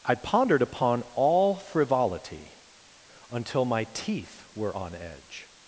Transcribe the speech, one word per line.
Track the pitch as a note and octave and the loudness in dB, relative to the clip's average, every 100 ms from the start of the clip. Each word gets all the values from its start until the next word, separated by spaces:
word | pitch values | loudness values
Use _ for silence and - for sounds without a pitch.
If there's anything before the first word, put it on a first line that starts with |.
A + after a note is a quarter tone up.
I | - | 0
pondered | B2 - G#3+ B3+ C#3+ | 0 2 2 4 4
upon | B2 - B2+ A#2+ - | 2 2 2 2 -2
all | - C#3 F3 G3 | 0 2 4 2
frivolity | F#3+ - E3 C3+ C3 A#2 F2 - D#2+ D2+ - - - - - - - - | 0 -2 0 2 4 2 -2 -10 -14 -16 -20 -20 -20 -20 -20 -20 -20 -8
until | A#2+ A2+ C#3+ | -8 -2 0
my | B2+ A2+ A2 | 2 0 -2
teeth | - - F#3+ E2+ - - | -6 -4 -6 -6 -18 -14
were | G#2+ G#2 | -6 -4
on | F#2+ F2+ | -4 -8
edge. | E2+ E2+ D2 - - - - | -10 -14 -16 -18 -18 -18 -20